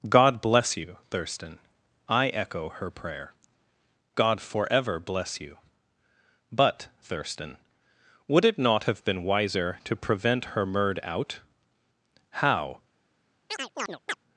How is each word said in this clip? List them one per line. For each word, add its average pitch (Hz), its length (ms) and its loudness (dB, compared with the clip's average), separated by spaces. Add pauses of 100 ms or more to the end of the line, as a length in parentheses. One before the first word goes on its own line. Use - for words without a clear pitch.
"God 127 320 6
bless 117 360 2
you, 85 200 -10 (140)
Thurston! 82 480 -8 (500)
I 127 200 2
echo 87 400 -6
her 92 200 -8
prayer. 73 440 -10 (840)
God 113 260 4
forever 110 580 0
bless 92 400 -4
you! 73 180 -14 (920)
But, 120 360 2 (120)
Thurston, 76 580 -8 (680)
would 151 160 6
it 226 140 2
not 120 280 4
have - 200 -2
been 92 180 0
wiser 95 600 0
to - 120 -2
prevent 120 640 -2
her 101 80 0
murd 98 380 0
out?" 90 380 -6 (920)
"How? 80 480 0 (1600)